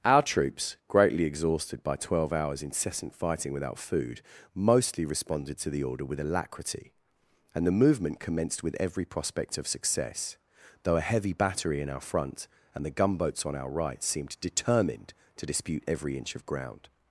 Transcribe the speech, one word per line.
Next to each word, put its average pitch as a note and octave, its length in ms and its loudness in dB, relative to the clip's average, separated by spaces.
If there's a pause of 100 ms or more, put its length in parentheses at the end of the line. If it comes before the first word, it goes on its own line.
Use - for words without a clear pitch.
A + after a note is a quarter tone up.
Our C#3 180 8
troops, - 540 0 (100)
greatly F#2 380 6
exhausted D#2 580 0
by C#2+ 120 0
twelve D#2+ 380 0
hours' D2+ 300 -2
incessant - 500 -4
fighting D#2+ 400 -2
without C#2 240 -4
food, B1 460 -4 (320)
mostly A2 500 4
responded D2 540 -4
to - 100 -4
the C#2+ 140 -2
order B1+ 200 -4
with C#2+ 160 -4
alacrity, - 720 -4 (600)
and E2+ 140 2
the F#2 120 4
movement A2+ 400 4
commenced E2 440 -2
with E2 160 -2
every F2+ 260 -2
prospect - 540 -4
of C#2 80 -8
success, - 680 -4 (460)
though E2+ 140 4
a E2 100 0
heavy G2+ 260 0
battery E2+ 480 0
in C#2+ 80 -4
our C2+ 120 -6
front - 460 -2 (260)
and C#2+ 100 -6
the D2 140 -6
gunboats F2 480 2
on C#2+ 100 -2
our C2+ 140 -6
right D2 320 -2
seemed - 400 -4
determined F2+ 720 2 (220)
to - 100 -8
dispute D2 420 -2
every D2 300 -2
inch A#1+ 160 -8
of - 140 -12
ground. B1+ 420 -8 (220)